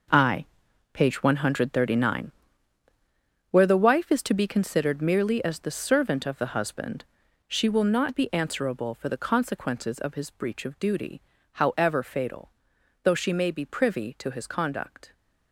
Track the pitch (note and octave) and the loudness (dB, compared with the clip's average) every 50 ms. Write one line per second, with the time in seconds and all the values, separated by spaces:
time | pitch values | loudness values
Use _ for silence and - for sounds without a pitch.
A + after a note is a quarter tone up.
0 | _ _ D3+ D3 C3+ B2 G#2 F2 - _ _ _ _ _ _ _ _ _ _ - | _ _ 6 6 6 4 0 -2 -6 _ _ _ _ _ _ _ _ _ _ 2
1 | D3+ C3 - - - C#3 C3+ C#3+ C#3+ C3+ C#3 - B2 C3 - B2+ B2+ A#2 A2+ A#2 | 2 2 2 2 2 2 2 4 0 0 2 0 -2 0 2 0 0 2 2 2
2 | B2 A2+ - B1+ - - _ _ _ _ _ _ _ _ _ _ _ _ _ _ | 2 0 -2 -4 -8 -12 _ _ _ _ _ _ _ _ _ _ _ _ _ _
3 | _ _ _ _ _ _ _ _ _ _ - F#3 F#3+ F#3 F#3+ F#3+ G3 A3+ C4 E4 | _ _ _ _ _ _ _ _ _ _ 6 6 6 6 6 6 6 4 4 4
4 | F4 - D4+ C4 - - A3 F#3+ G#3 G3+ - G3+ F#3+ - - D#3+ D3 D3 C#3+ C#3+ | 2 0 0 0 2 0 0 0 0 0 0 -2 -2 2 0 0 0 0 -2 0
5 | D#3 E3 F3+ G3+ G3+ G#3 A3+ A3+ - E3 D#3+ - - D3+ - - - - C4 C#4+ | 0 0 2 2 2 0 -2 -2 -2 -4 -4 -4 -8 -8 -8 -8 0 2 2 2
6 | C#4 - C#3+ C3+ - C#3 C#3 - B2+ B2 - A#2 G#2 - - - - - - - | 2 0 -2 -2 -2 -6 -4 -4 -6 -2 -2 -4 -4 -4 -6 -10 -10 -8 -10 -10
7 | - _ _ _ _ _ _ _ _ _ - - - A3 G#3 A3 G#3+ G#3 G#3+ A#3+ | -14 _ _ _ _ _ _ _ _ _ -4 0 0 2 2 2 2 4 2 2
8 | C#4 - B3+ - C4+ - - E3+ D#3+ D#3 - - C#3 C3+ B2+ - A#2+ A#2 A#2 _ | 0 0 0 -2 -2 0 0 -2 -2 -2 -4 -4 -4 -4 -4 -4 -6 -8 -6 _
9 | - C#3+ C3+ - - - A3+ A#3+ A#3+ - - - - C3+ B2 A#2+ - A#2 A#2+ - | -6 -6 -6 -4 -2 0 0 0 0 -2 -6 -6 -4 -6 -6 -4 -6 -8 -6 -4
10 | - D3 - D3 C#3+ - _ _ - A#2+ - - - C3+ C#3+ _ - G#3 G#3 - | -6 -6 -6 -8 -10 -10 _ _ -6 -6 -6 -6 -10 -10 -8 _ -2 -2 -2 -2
11 | - - - - _ _ _ _ _ _ _ - D3+ C#3 - - E3+ E3 D#3 C#3 | -6 -8 -12 -16 _ _ _ _ _ _ _ 0 0 0 2 2 2 2 2 0
12 | B2+ - - C#3 C3 A#2+ - - - _ _ _ _ _ _ _ _ _ _ _ | -4 -2 -4 -4 -4 -4 -6 -10 -18 _ _ _ _ _ _ _ _ _ _ _
13 | _ F#3+ F3 D#3+ - F#3+ F3 F3 F3+ F3+ E3+ - C#3+ _ - - C4 A#3+ F#3+ B2 | _ 0 0 2 -2 -2 0 0 -2 -2 -2 -6 -10 _ -2 0 0 0 0 -4
14 | G#2+ A2+ - _ - C#3 B2+ B2 - - - - E3+ D3 C#3 - - - _ - | -8 -8 -10 _ -10 -8 -8 -8 -12 -8 -4 -4 -4 -2 -4 -6 -10 -10 _ -20
15 | - - _ _ _ _ _ _ _ _ | -20 -20 _ _ _ _ _ _ _ _